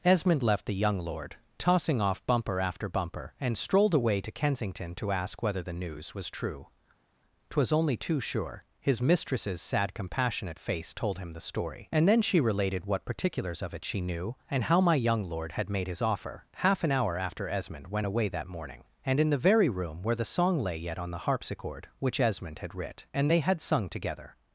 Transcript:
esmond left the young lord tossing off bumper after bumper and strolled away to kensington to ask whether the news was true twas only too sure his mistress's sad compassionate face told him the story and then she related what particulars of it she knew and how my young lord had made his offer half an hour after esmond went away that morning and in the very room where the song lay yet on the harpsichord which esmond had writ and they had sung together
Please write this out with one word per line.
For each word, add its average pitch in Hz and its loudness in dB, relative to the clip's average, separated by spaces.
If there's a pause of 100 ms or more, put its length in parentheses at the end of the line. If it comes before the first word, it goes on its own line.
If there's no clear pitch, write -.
esmond 175 6
left 110 4
the 107 -2
young 101 2
lord 82 -4 (220)
tossing 170 4
off 98 2
bumper 113 2
after 92 0
bumper 85 -4
and 123 0
strolled 196 4
away 117 4
to 101 -6
kensington 98 -2
to 101 -2
ask 92 -2
whether 98 0
the 87 -4
news 78 -6
was 98 -4
true 76 -6 (800)
twas 135 2
only 151 2
too 156 -2
sure 90 -4 (160)
his 120 0
mistress's 123 2
sad 101 0
compassionate 104 -4
face 85 -4
told 98 -2
him 87 -8
the 80 -8
story - -4
and 160 4
then 220 4
she 202 4
related 98 2
what 98 -2
particulars 98 -2
of 90 -6
it 82 -8
she - -2
knew 90 -2 (160)
and 131 0
how 165 4
my 180 4
young 113 2
lord 82 -6
had 104 -2
made 98 -2
his 87 -2
offer - -4 (120)
half 190 0
an 151 2
hour 110 2
after 92 -4
esmond 85 -4
went 101 -2
away 104 0
that 82 -4
morning 78 -10 (220)
and 135 2
in 156 4
the 143 2
very 185 4
room 90 -4
where 113 2
the 113 -2
song 180 2
lay 92 -2
yet 82 -4
on 87 -4
the 87 -6
harpsichord 90 -4 (120)
which 131 0
esmond 95 0
had 87 -8
writ - -8
and 143 2
they 170 4
had 165 0
sung 113 0
together 82 -6 (200)